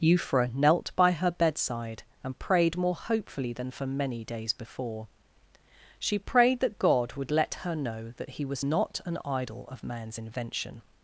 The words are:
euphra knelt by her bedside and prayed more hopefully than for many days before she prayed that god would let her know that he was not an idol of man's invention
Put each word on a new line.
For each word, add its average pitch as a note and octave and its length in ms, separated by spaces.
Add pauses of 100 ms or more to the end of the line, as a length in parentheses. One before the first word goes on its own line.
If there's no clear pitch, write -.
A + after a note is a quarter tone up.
euphra D3+ 540
knelt D3 400
by F3+ 160
her F3 180
bedside A#2 720 (220)
and C3+ 160
prayed E3+ 360
more F3+ 200
hopefully C#3 580
than B2 160
for C3+ 160
many C3+ 380
days A2 300
before A2 540 (920)
she - 180
prayed B3 440
that - 180
god B2+ 340
would C3+ 160
let D#3 320
her F3 140
know A#2 420
that - 140
he D3 140
was C3+ 200
not D#3 420
an E3+ 200
idol B2+ 440
of B2+ 140
man's A#2 360
invention A2+ 680 (200)